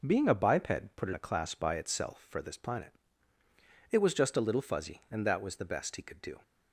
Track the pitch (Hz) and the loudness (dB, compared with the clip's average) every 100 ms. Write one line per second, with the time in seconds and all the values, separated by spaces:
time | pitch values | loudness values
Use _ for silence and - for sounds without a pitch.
0 | 135 226 285 107 101 156 - - 101 - | 2 2 4 4 6 4 2 -4 -4 -8
1 | 98 90 - 87 80 - 80 80 - - | -6 -6 -2 -2 -2 -2 -2 -2 -4 -4
2 | 67 - - 80 78 - - 120 - _ | -4 -8 -8 -8 -8 -10 -6 -6 -8 _
3 | _ _ _ _ _ _ _ - _ 220 | _ _ _ _ _ _ _ -20 _ 2
4 | 196 151 135 135 110 120 - 76 78 76 | 4 4 2 4 2 0 0 -4 -4 -14
5 | _ 107 104 92 98 - 90 73 - - | _ -2 2 0 -2 -8 -6 -6 -6 -10
6 | - 76 - 67 _ _ _ | -14 -12 -12 -12 _ _ _